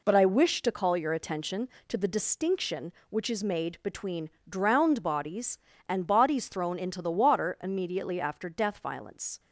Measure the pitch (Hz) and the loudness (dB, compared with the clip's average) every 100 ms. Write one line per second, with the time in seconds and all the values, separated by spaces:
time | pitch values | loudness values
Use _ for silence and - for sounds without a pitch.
0 | - 196 190 202 330 - - - 185 175 | 4 6 6 6 4 2 -2 0 0 0
1 | 156 160 - 156 156 190 254 - _ 190 | 0 -2 -2 -6 -4 -6 -6 -10 _ -2
2 | 190 208 - - 320 370 - 151 156 _ | 0 -2 -2 -2 0 0 -2 -6 -8 _
3 | _ 214 214 220 202 170 165 170 196 - | _ -4 -2 -2 0 0 -2 -4 -8 -6
4 | 196 170 160 _ - 185 202 254 330 262 | -6 -4 -6 _ -10 0 2 4 4 2
5 | 165 151 143 190 247 - _ _ - 190 | 0 -2 -4 -8 -8 -12 _ _ -4 -4
6 | 170 208 269 277 - 190 175 180 185 185 | 2 4 6 2 -2 -4 -2 -2 -4 -4
7 | 165 170 269 254 165 - 185 190 175 185 | -2 4 4 4 0 -4 -4 -4 -2 -4
8 | - 175 147 - 175 165 208 - 135 135 | -4 -4 -4 -6 -10 -2 -2 -2 -8 -8
9 | 107 - - - _ | -12 -12 -12 -12 _